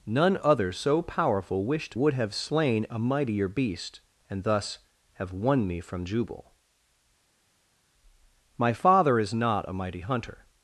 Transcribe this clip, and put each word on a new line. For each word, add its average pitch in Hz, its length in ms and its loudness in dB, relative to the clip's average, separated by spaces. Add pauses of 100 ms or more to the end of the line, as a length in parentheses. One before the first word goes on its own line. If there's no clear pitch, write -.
None 160 360 2
other 120 300 4
so 143 300 0
powerful 101 640 0
wished 143 340 -4
would 135 220 2
have 113 200 -2
slain 131 560 0
a 117 80 -6
mightier 117 500 0
beast 104 540 -4 (260)
and 98 160 -6
thus 107 360 0 (340)
have 92 180 -8
won 113 340 2
me 87 140 -2
from 90 240 -6
Jubal. 104 500 -6 (2000)
My 120 160 2
father 160 460 4
is 104 140 -2
not 113 340 0
a 90 60 -10
mighty 92 280 -8
hunter. 110 440 -6 (180)